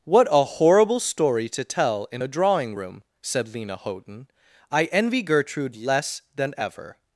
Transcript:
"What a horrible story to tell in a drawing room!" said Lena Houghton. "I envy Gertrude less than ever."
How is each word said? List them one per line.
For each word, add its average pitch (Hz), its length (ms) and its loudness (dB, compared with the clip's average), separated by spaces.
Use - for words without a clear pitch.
"What 226 280 6
a 143 120 6
horrible 202 560 4
story 123 500 0
to - 140 -6
tell 113 480 -2
in 123 120 -6
a 131 60 -4
drawing 147 480 0
room!" 98 300 -10
said 117 260 -4
Lena 110 280 -8
Houghton. 101 520 -12
"I 156 160 2
envy 226 360 0
Gertrude 143 540 -2
less 135 460 -2
than 139 240 -4
ever." 92 400 -10